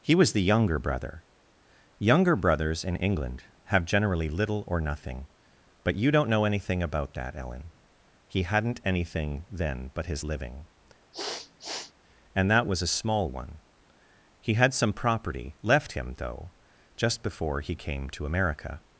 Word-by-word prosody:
He 155 - +6
was 185 -2 +7
the 105 - +3
younger 105 -4 +4
brother - - -5 0.8
younger 170 - +6
brothers 80 - +2
in 90 -2 -2
England 75 -10 -2 0.2
have 95 -3 +3
generally 90 -3 +2
little 105 +6 -1
or 85 -1 -1
nothing; 70 -3 -6 0.6
but 90 - +1
you 115 +9 +3
don't 150 -3 +5
know 110 -1 +4
anything 100 -3 0
about 75 -4 -3
that, - - -8
Ellen. 65 +2 -10 0.6
He 95 - -1
hadn't 105 +6 0
anything 85 -5 -2
then 70 -8 -5
but 85 +1 -6
his 75 -3 -4
living, 75 -1 -8 1.7
and 95 +2 +3
that 115 +2 +6
was 95 -3 0
a 85 -1 +2
small 105 -6 0
one; 70 +5 -11 0.8
he 110 - 0
had 125 +3 +6
some 115 -6 +2
property 80 - -2
left - - +4
him, 60 +1 -7
though, - - -9 0.4
just 115 0 0
before 80 -8 -3
he - - -5
came 70 -1 -7
to 75 - -7
America." 85 -1 -2
90 Hz, 150 wpm, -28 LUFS, 75-105 Hz, 1.7 s, was